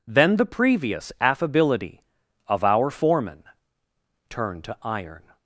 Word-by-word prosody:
Then 150 - +5
the 245 - +3
previous 250 -1 0
affability 135 - +1 0.5
of 100 0 -2
our 105 +7 +3
foreman 145 - -1 0.9
turned 100 -9 -7
to - - -10
iron. 95 -8 -9
125 Hz, 110 wpm, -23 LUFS, 100-160 Hz, 0.9 s, Then